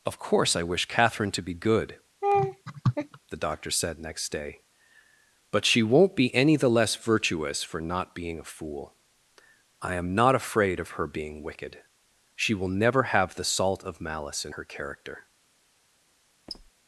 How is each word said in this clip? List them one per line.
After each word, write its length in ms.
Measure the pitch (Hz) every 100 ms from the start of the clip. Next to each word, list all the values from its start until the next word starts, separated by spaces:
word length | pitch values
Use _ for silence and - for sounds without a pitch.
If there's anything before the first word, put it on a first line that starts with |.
"Of 120 | - -
course 380 | - 208 -
I 80 | 87
wish 220 | 85 87
Catherine 460 | - - 117 - 101
to 120 | -
be 100 | 92
good," 460 | 87 110 110 71 - _ _ 403 403 392 381 - - - - 294 - _
the 80 | 78
Doctor 340 | 82 78 80
said 280 | - 90 80
next 340 | 82 - -
day; 260 | 78 73 - _ _ _ _ _ _ _ _ _
"but 140 | 104
she 180 | - 117
won't 320 | 107 135 190
be 200 | - 127
any 240 | 120 143 151
the 120 | 131
less 260 | 117 107 -
virtuous 680 | - 110 - 85 73 71
for 160 | - 80
not 340 | 82 90 85
being 240 | - 85 80
a 60 |
fool. 540 | 80 - 78 71 - _ _ _ _ _ _ _ _ _
I 140 | -
am 200 | 90 87
not 220 | 95 123 127
afraid 420 | - 113 98 85
of 140 | 82
her 160 | - 78
being 340 | 78 76 76
wicked; 400 | 76 - 69 - _ _ _ _ _
she 200 | - -
will 140 | 101 92
never 360 | 95 117 131
have 320 | 123 104 92 -
the 100 | 87
salt 360 | - 95 95
of 200 | 95 85
malice 420 | 82 78 73 -
in 100 | 76
her 140 | 73
character. 600 | 73 - 71 69 69 - _ _ _ _ _ _ _ _ _ _ _ _ - - - _